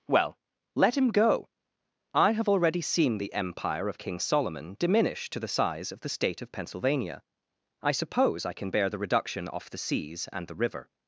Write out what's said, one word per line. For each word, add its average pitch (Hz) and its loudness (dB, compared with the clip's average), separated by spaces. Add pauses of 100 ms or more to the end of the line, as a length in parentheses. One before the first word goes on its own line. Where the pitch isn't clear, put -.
Well, 90 4 (380)
let 202 4
him 262 4
go. 202 2 (640)
I 175 4
have 214 0
already 175 4
seen 135 2
the 101 -4
Empire 90 -2
of 101 -4
King 90 -6
Solomon 90 -2
diminish 170 2
to - -8
the 107 -4
size 87 -2
of 101 -12
the 147 -8
State 98 -2
of 117 -12
Pennsylvania; 98 -2 (600)
I 147 2
suppose 156 0
I 90 -4
can 98 -6
bear 101 2
the 101 -4
reduction 95 -2
off - -8
the 98 -10
seas 85 -6
and 90 -6
the 82 -12
river. 113 -4 (180)